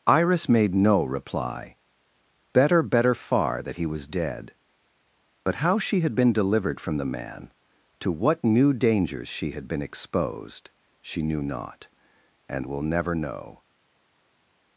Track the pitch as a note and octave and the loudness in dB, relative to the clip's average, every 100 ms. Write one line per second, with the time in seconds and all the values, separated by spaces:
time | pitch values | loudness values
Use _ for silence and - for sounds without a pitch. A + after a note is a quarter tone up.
0 | - C#3+ E3+ F3 - A#2 G#2+ F#2+ G#2 G2 | 4 4 4 0 4 4 4 4 4 4
1 | C2+ C2+ - D#2+ B1 A1+ A1 _ _ _ | 2 -4 -4 -6 -6 -8 -14 _ _ _
2 | _ _ _ _ _ B2 D3 F3 A#2+ A#2+ | _ _ _ _ _ 2 4 2 2 2
3 | B2 B2 - A#2+ C#2+ B1 C2 B1+ D#2+ D#2 | 2 0 0 0 0 -2 -8 -4 -4 -4
4 | C#2+ F2 D#2 A#1 A1+ _ _ _ _ _ | -6 -4 -4 -6 -14 _ _ _ _ _
5 | _ _ _ _ F#2+ F#2 D#3 G#3 - G3 | _ _ _ _ -6 0 0 0 0 0
6 | D#3+ A2+ B2 A2 G2 G#2+ F2+ C#2 - D2+ | 2 4 4 4 2 2 0 -4 -4 -4
7 | C2+ B1+ A1 A1 A#1+ _ _ _ _ _ | -4 -6 -8 -12 -16 _ _ _ _ _
8 | G2+ D#2+ A#2+ E3 A#2 A2 C#3+ B2+ A#2 A2 | -4 0 0 2 2 4 4 4 2 4
9 | E2 C2 A#1 - D#2 C#2+ C2+ D#2 C#2 - | 0 -4 -10 -6 -6 -6 -6 -6 -6 -10
10 | - - C#2 G#1+ G#1 - - _ _ _ | -4 -2 -2 -6 -14 -18 -20 _ _ _
11 | - F2 D#2 D2+ C#2+ B1+ - - - _ | -10 -6 -4 -2 -4 -6 -10 -16 -20 _
12 | _ _ _ _ - C2+ B1+ C#2+ D2+ E2+ | _ _ _ _ -10 -8 -6 -6 -2 -2
13 | E2+ E2+ D2 G1+ A1 A1 _ _ _ _ | -2 -4 -4 -8 -14 -20 _ _ _ _
14 | _ _ _ _ _ _ _ | _ _ _ _ _ _ _